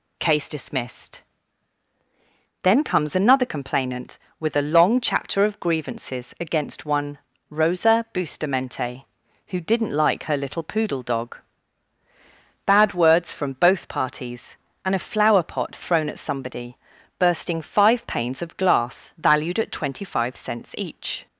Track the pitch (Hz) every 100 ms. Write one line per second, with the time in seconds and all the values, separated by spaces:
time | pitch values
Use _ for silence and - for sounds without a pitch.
0 | _ _ - 151 - 143 - 139 120 -
1 | - - _ _ _ _ _ _ _ _
2 | _ _ _ _ _ _ 185 233 302 170
3 | 151 185 208 262 247 147 131 143 127 127
4 | 127 - _ _ 156 147 147 165 185 247
5 | - 185 - 196 208 196 175 160 143 117
6 | - 127 - - 165 156 131 - 151 147
7 | 147 143 _ _ _ 151 160 180 226 226
8 | 226 180 170 - 147 131 127 - 123 127
9 | _ _ _ _ _ 180 160 226 208 139
10 | 147 - - 143 135 - - 220 220 135
11 | 123 117 120 - _ _ _ _ _ _
12 | _ _ _ _ _ _ - 202 214 180
13 | 160 170 - - 139 135 175 190 - 147
14 | 127 - 123 120 - - _ _ 190 175
15 | - 214 214 202 - - 123 - - 165
16 | 156 - - 139 131 127 120 - _ _
17 | _ _ 180 170 - 165 - - 208 240
18 | - 143 120 131 170 - 185 139 123 -
19 | - - 156 151 160 185 - - 139 135
20 | - 127 120 - - 120 - - 156 -
21 | - - -